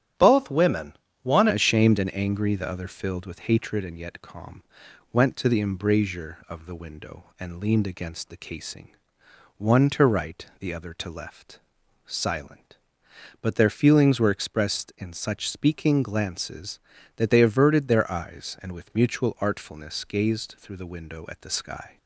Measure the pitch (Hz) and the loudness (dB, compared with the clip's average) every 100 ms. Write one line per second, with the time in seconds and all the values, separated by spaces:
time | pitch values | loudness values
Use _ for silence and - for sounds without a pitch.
0 | _ _ 185 269 269 143 175 85 73 - | _ _ 6 6 2 2 2 2 -6 -16
1 | _ _ 127 131 110 101 - 110 113 107 | _ _ 0 4 4 2 2 6 6 4
2 | 95 98 101 101 104 101 92 90 95 - | 0 -4 -4 -2 -2 -2 -4 -8 -10 -8
3 | 95 92 92 85 - 113 - 107 92 85 | -6 -6 -10 -12 0 0 0 -6 -6 -10
4 | 85 - - 85 85 - _ _ - - | -14 -14 -18 -16 -16 -18 _ _ -20 -20
5 | _ 117 135 - 123 113 104 95 104 107 | _ 2 2 2 0 0 -2 -2 2 2
6 | 101 90 80 80 _ 85 80 87 82 78 | 0 -6 -12 -16 _ -14 -12 -14 -14 -14
7 | - 80 _ _ 90 87 104 110 98 87 | -16 -18 _ _ -12 -6 0 0 0 -6
8 | 82 82 - 82 - 80 - - 80 _ | -10 -10 -16 -18 -14 -12 -12 -16 -20 _
9 | _ _ _ _ _ _ 104 123 139 - | _ _ _ _ _ _ 2 4 4 6
10 | 135 101 80 - - _ 95 82 85 82 | 4 4 -4 -14 -20 _ -8 -8 -10 -12
11 | 92 80 78 - _ - _ _ _ _ | -12 -12 -14 -18 _ -20 _ _ _ _
12 | _ - 98 82 71 - _ _ _ _ | _ -6 -4 -6 -10 -20 _ _ _ _
13 | _ - - _ 113 - 107 - 147 151 | _ -20 -20 _ -4 4 2 6 4 6
14 | 139 123 110 98 - - 101 - - _ | 6 4 2 0 -4 -2 -2 -4 -10 _
15 | 90 85 - 104 - - 147 - 156 143 | -14 -10 -8 -6 -8 0 0 2 0 2
16 | 117 107 101 85 - 78 92 - _ - | 0 -2 -4 -6 -12 -12 -14 -16 _ -20
17 | _ - 113 120 117 110 147 151 135 113 | _ -4 4 6 6 6 4 4 2 2
18 | - 87 80 - - - 95 87 - 110 | 2 -4 -8 -14 -16 -12 -12 -12 -4 0
19 | 120 - 120 - 104 101 - 78 76 - | 2 2 -4 -2 -4 -4 -12 -16 -12 -12
20 | - 101 110 110 - - - 92 90 87 | -6 -2 0 -2 -8 -18 -18 -14 -12 -12
21 | 80 80 78 - - - - - - _ | -12 -14 -14 -16 -10 -10 -8 -14 -14 _